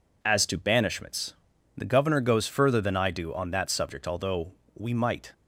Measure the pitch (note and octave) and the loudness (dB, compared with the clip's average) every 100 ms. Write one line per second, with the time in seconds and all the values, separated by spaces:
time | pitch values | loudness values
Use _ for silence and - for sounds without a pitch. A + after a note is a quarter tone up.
0 | _ _ G#2+ G#2 - F2+ G2+ A#2 G2+ - | _ _ 2 2 2 -2 2 2 2 -4
1 | - - - _ _ _ _ - G#2 B2+ | -10 -10 -10 _ _ _ _ -10 2 2
2 | D3 D3 B2 A2+ - - C#3 A#2+ G2 F#2+ | 4 2 4 2 0 2 4 4 2 0
3 | F#2+ F2+ E2 D#2+ F2+ F#2+ F2+ - E2 - | 0 -2 -6 -6 -2 -2 -2 -2 -4 -4
4 | - F2 F#2+ F2+ E2+ - _ - A2 A#2+ | -6 -4 -2 -2 -4 -12 _ -10 -4 0
5 | A#2+ F2+ - _ | 0 -2 -8 _